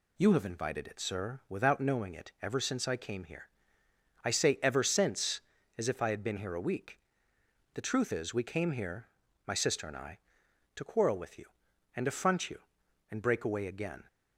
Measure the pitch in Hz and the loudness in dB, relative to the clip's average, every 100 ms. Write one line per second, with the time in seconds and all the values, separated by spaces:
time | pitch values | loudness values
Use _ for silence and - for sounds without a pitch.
0 | _ _ 202 165 92 87 78 76 - - | _ _ 6 6 2 -4 -4 -4 -8 -8
1 | - 92 101 131 _ 95 135 143 135 131 | -6 -4 -4 -8 _ 2 4 4 2 0
2 | 95 78 - _ 98 127 - 127 - 123 | -2 -8 -14 _ -2 0 0 -2 -2 -4
3 | - 98 87 - - _ _ _ _ _ | -4 -8 -8 -14 -16 _ _ _ _ _
4 | _ _ 123 - 151 135 135 131 120 - | _ _ -2 4 4 4 4 4 4 4
5 | 185 - - - _ _ _ - 117 123 | 2 2 -4 -4 _ _ _ -4 -2 0
6 | 117 107 107 101 101 85 117 190 - - | 0 0 -2 -4 -4 -4 -2 -4 -6 -20
7 | _ _ _ _ _ _ _ - - 262 | _ _ _ _ _ _ _ -8 0 0
8 | 226 87 82 120 117 160 175 127 92 95 | 2 -2 -2 -2 0 -2 0 -2 -4 -6
9 | - _ _ _ - 98 127 - 80 69 | -12 _ _ _ -4 0 0 0 -6 -10
10 | 69 - _ _ _ _ _ - - 226 | -12 -16 _ _ _ _ _ -14 -2 2
11 | 180 95 85 - - _ _ _ _ - | 4 2 -6 -12 -20 _ _ _ _ -4
12 | 127 - 185 180 - - _ _ _ _ | -4 2 2 2 -4 -10 _ _ _ _
13 | _ 107 117 120 117 104 98 95 101 65 | _ -2 2 2 0 -2 -4 -6 -8 -8
14 | - _ _ | -18 _ _